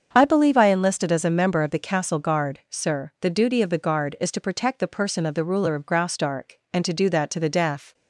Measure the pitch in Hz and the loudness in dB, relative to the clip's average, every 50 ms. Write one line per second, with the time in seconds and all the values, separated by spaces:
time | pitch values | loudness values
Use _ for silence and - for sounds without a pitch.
0 | _ _ - 240 277 277 320 302 294 294 269 262 220 202 190 190 185 190 190 - | _ _ 4 4 4 6 4 4 4 4 6 4 4 4 4 2 2 0 0 0
1 | - 160 170 160 - 170 165 175 180 190 170 160 151 151 - 160 - - 196 185 | 0 0 0 0 2 0 2 2 0 2 2 0 0 0 -2 -6 -4 -2 -4 -4
2 | 180 - 170 151 147 165 156 151 147 143 131 - _ _ - - - 175 151 139 | -2 -2 -4 -2 0 0 0 0 -2 -4 -6 -10 _ _ -10 -4 -2 -2 -2 -2
3 | 135 143 _ _ - 185 170 208 226 247 254 240 214 170 175 160 - 165 156 156 | -6 -10 _ _ -4 0 2 2 2 2 2 0 0 0 -2 -2 -2 -2 -2 0
4 | 147 143 - - - - - 190 - 196 180 - - 175 - _ 185 175 - - | -2 -4 -4 -4 -6 -4 -4 -4 -6 -6 -6 -2 -2 -4 -2 _ -6 -6 -2 -4
5 | 202 196 - 185 165 156 147 170 156 170 185 202 196 170 151 143 143 - 170 170 | -4 -4 -2 -2 -4 -2 -2 -4 -2 -2 -2 0 0 0 -2 -4 -4 -2 0 0
6 | 175 175 - - 160 143 139 131 - - - _ _ _ - 180 170 - 170 160 | 0 -2 -2 -4 -4 -4 -4 -6 -10 -14 -20 _ _ _ -2 -2 0 0 0 0
7 | 190 190 170 156 147 - - 165 165 151 151 180 170 156 143 135 - - _ _ | 0 2 2 0 -2 -2 -4 -4 -2 0 0 0 0 0 -2 -6 -12 -20 _ _
8 | _ | _